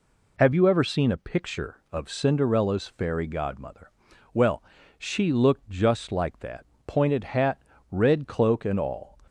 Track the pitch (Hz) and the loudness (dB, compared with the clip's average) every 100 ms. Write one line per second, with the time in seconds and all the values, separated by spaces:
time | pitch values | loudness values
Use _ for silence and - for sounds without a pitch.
0 | _ _ _ - 131 156 185 180 - - | _ _ _ 2 2 6 4 4 0 2
1 | 135 90 - - - - 69 - _ 80 | 0 0 -4 -6 -6 -10 -10 -12 _ -10
2 | 76 - 135 143 131 113 101 98 - - | -8 -2 0 2 2 2 2 -2 -6 -6
3 | 85 82 80 80 71 67 64 - - _ | -4 -2 -4 -6 -6 -8 -16 -18 -20 _
4 | _ - _ 113 117 82 _ - - _ | _ -20 _ 2 2 0 _ -20 -20 _
5 | - - 190 123 131 135 - 92 110 117 | -8 -2 0 4 4 2 -6 0 0 0
6 | - 92 85 - 60 60 _ _ - 147 | -4 -4 -4 -6 -14 -14 _ _ -6 -2
7 | 143 139 98 127 135 - _ _ _ 92 | 0 -2 -2 -2 -2 -4 _ _ _ 0
8 | 120 156 135 - 113 117 104 98 69 64 | 2 2 -2 0 2 2 -2 -2 -4 -8
9 | - - _ | -14 -20 _